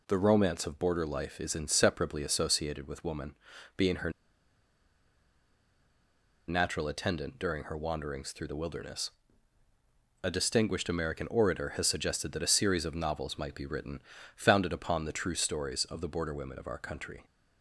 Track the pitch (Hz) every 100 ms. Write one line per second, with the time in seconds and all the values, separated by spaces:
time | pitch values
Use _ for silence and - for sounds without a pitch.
0 | - 95 101 107 95 85 - 76 90 85
1 | 78 71 73 - 78 82 76 - 107 -
2 | 82 76 71 - 80 - 73 71 69 76
3 | 85 73 73 - - - - - 92 82
4 | 85 - _ _ _ _ _ _ _ _
5 | _ _ _ _ _ _ _ _ _ _
6 | _ _ _ _ - 87 90 - 76 -
7 | 101 82 69 - 85 78 - 80 78 80
8 | 73 69 67 - 82 73 82 73 - -
9 | - _ _ _ _ _ _ _ _ _
10 | _ _ 92 78 - 117 107 92 - 87
11 | 80 78 - 117 104 78 71 - 85 -
12 | 82 - 78 78 80 - 104 90 80 80
13 | 78 76 67 - 73 69 69 71 - 69
14 | - - - - - 101 87 82 - 82
15 | 78 - 92 80 - 78 71 - - 80
16 | 82 78 78 73 67 65 69 62 - 78
17 | - - - _ _ _